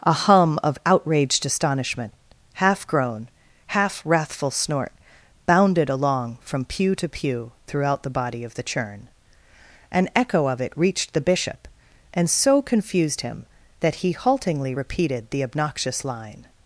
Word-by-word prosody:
A 165 - +5
hum 175 -4 +6
of 150 -3 0
outraged 155 -7 +3
astonishment 130 -5 -1 0.4
half 195 +1 +2
groan, 125 -6 -2 0.4
half 200 -1 0
wrathful 155 -3 0
snort 140 +1 -1 0.5
bounded 175 -4 +5
along 130 -4 -1
from 135 -3 -5
pew 190 +7 0
to 175 -2 -4
pew 120 -5 -5 0.2
throughout 140 -1 -1
the 140 - -6
body 120 -2 -4
of 115 -1 -12
the 125 - -7
churn. 110 -1 -6 0.8
An 185 +1 +2
echo 205 - +3
of 130 -1 -2
it 125 - -5
reached 175 +3 0
the 160 - +1
Bishop, 180 +4 -1 0.5
and 175 -2 +1
so 275 - +6
confused 185 - 0
him - - -10 0.3
that 160 -3 +1
he 185 -2 -1
haltingly 175 - -1
repeated 130 -3 -3
the 140 0 -2
obnoxious 135 -1 -3
line. 115 -6 -10
145 Hz, 145 wpm, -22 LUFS, 130-180 Hz, 0.8 s, hum